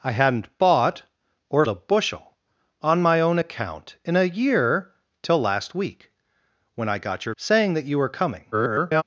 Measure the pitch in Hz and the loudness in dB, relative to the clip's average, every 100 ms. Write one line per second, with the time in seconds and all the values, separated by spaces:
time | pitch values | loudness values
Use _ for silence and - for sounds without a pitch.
0 | 135 110 135 120 - _ 185 147 127 - | -4 2 2 2 -6 _ 4 4 2 -2
1 | _ _ _ _ _ 139 143 98 - 208 | _ _ _ _ _ 0 0 -2 0 0
2 | - - - _ _ _ _ _ 151 170 | 0 -8 -16 _ _ _ _ _ 0 2
3 | 175 165 165 170 165 - 98 78 - - | 4 4 2 0 -4 -6 -8 -8 -16 -14
4 | - 175 180 180 262 226 120 170 185 _ | -2 0 0 0 0 2 2 0 -4 _
5 | _ _ - 165 107 101 - 175 175 - | _ _ 0 0 2 -2 -4 -6 -6 -8
6 | _ _ _ _ _ _ _ - 110 101 | _ _ _ _ _ _ _ -6 -4 -4
7 | 98 92 117 110 - 220 208 160 139 143 | -4 -6 -6 -8 0 2 2 -2 -2 -2
8 | 135 - 175 90 _ 107 123 113 170 - | -2 -2 -4 -4 _ -4 -2 -2 0 -2